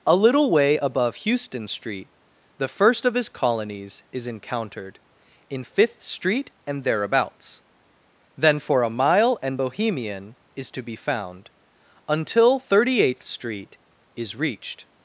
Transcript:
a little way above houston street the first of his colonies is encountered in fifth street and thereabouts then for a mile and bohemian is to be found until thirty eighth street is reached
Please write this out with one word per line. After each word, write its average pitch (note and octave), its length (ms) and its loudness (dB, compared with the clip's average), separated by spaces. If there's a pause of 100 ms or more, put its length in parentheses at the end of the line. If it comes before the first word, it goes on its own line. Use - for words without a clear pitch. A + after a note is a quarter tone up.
a D#3+ 120 6
little B3 340 4
way D3+ 280 4
above B2+ 520 -2
houston B2+ 380 -4
street G2+ 420 -8 (480)
the C3+ 100 -2
first A#3 380 2
of B3 80 2
his A#3 160 -2
colonies G#2 840 -4
is A#2+ 160 -6
encountered A2 720 -8 (500)
in C3 140 -8
fifth - 420 0
street A3+ 480 -4 (160)
and C#3+ 160 -6
thereabouts A2+ 800 -2 (720)
then D3 240 2
for C3+ 240 2
a A2+ 60 0
mile E3+ 520 2
and C3+ 160 -4
bohemian B2+ 800 -4 (200)
is C3 160 -8
to C3 100 -8
be A2+ 140 -8
found G2 540 -6 (580)
until A3+ 520 4
thirty A#3+ 440 2
eighth C3 220 0
street - 540 -8 (400)
is A2+ 180 -8
reached C3 500 -6 (180)